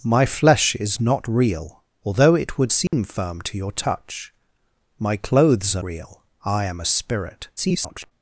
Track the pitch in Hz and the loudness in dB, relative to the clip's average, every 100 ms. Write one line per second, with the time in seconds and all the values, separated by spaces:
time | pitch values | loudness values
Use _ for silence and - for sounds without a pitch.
0 | 120 117 131 - 151 151 - - 104 98 | 2 2 2 4 4 4 2 -2 -6 -2
1 | 117 131 - 113 123 80 80 - _ _ | 0 0 0 2 2 0 -8 -16 _ _
2 | 104 98 147 165 135 - 127 - - 143 | -4 4 6 6 0 -2 -2 0 0 -2
3 | 98 - 90 85 - 101 95 - 135 98 | -2 -4 -6 -6 -8 -6 -6 -4 -4 -6
4 | - - - _ _ _ _ _ _ _ | -10 -14 -16 _ _ _ _ _ _ _
5 | 104 107 - 131 160 117 98 95 92 82 | -4 -2 2 4 6 4 0 -4 -6 -10
6 | 82 - _ _ 101 104 98 87 82 - | -14 -20 _ _ -4 -2 -2 -4 -4 -4
7 | - 113 95 - - - 185 180 - - | -4 -6 -6 -12 -18 -6 -2 -2 -4 -12
8 | - _ | -20 _